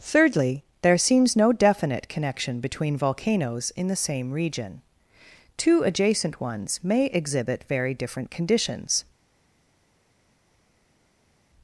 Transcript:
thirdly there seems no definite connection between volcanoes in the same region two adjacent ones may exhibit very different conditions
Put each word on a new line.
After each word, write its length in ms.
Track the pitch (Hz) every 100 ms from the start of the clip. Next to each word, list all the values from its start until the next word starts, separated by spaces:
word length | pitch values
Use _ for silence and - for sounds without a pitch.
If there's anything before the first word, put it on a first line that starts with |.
thirdly 600 | - 302 320 175 127 135 _ _
there 160 | 175 175
seems 380 | - 254 254
no 180 | 220 220
definite 560 | 240 202 196 156 123 -
connection 500 | - 147 - - 120
between 380 | 127 - 151 143
volcanoes 720 | 139 131 - 214 127 120 - -
in 100 | 185
the 80 |
same 360 | 190 - 135 127
region 500 | 143 165 139 101 - _ _ _ _ - - _ -
two 260 | 320 339
adjacent 580 | 196 175 202 214 165 -
ones 380 | 123 110 98 -
may 240 | 180 226 277
exhibit 580 | 175 147 139 117 127 -
very 240 | 135 127
different 380 | 135 123 - 123
conditions 760 | - 170 226 - 110 - - - _ _ _ _ _ _ _ _ _ _ _ _ _ _ _ _ _ _ _ _ _ _ _ _ _